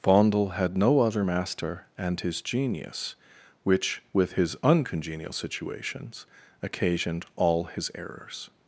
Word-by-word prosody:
Vondel 105 0 +6
had 90 0 -1
no 120 +9 +6
other 110 -3 +3
master 90 0 -2
and 90 -1 -2
his 85 -1 -2
genius, 130 +1 -3 0.5
which, 95 -1 +2
with 95 -2 +3
his 85 -3 +1
uncongenial 80 - +2
situations, - - -6 0.4
occasioned 85 -1 -1
all 85 0 +3
his - - -5
errors. - - -10
95 Hz, 120 wpm, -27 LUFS, 85-105 Hz, 0.5 s, Vondel